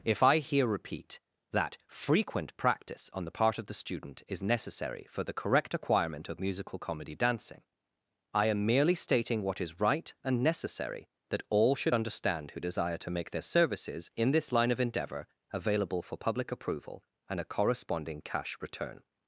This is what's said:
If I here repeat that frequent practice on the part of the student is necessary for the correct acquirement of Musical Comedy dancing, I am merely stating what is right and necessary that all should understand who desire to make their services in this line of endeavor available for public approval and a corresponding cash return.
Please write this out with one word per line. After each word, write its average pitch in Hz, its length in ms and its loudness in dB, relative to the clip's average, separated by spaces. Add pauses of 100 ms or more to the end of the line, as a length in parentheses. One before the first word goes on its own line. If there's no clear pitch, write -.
If 110 200 4
I 143 160 8
here 139 260 2
repeat - 540 -4 (320)
that 92 260 0 (100)
frequent - 680 0
practice - 560 -2
on 92 120 -4
the 82 60 -8
part 113 280 2
of 107 80 -10
the - 80 -8
student - 520 -8
is 87 140 -4
necessary 90 680 -2
for - 160 -4
the - 100 -6
correct 131 420 0
acquirement 82 520 0
of 82 120 -8
Musical 95 400 -4
Comedy 76 340 -6
dancing, - 480 -2 (720)
I 110 140 4
am 104 180 2
merely 139 300 4
stating 117 480 0
what 95 180 -2
is 82 180 -4
right 120 320 2 (120)
and 131 180 2
necessary 65 680 -2 (220)
that 101 220 -2
all 113 240 4
should 135 200 2
understand 104 600 -2
who 80 80 -8
desire 87 380 -2
to - 120 -6
make 87 200 -2
their 82 100 -4
services 107 760 0
in 117 160 2
this 147 220 0
line 120 180 4
of 113 80 2
endeavor 78 480 -2 (260)
available 98 480 0
for - 160 -8
public 117 360 -2
approval 87 500 -6 (260)
and 92 120 -2
a 82 40 -4
corresponding 82 760 -2
cash - 400 -6
return. - 420 -8 (240)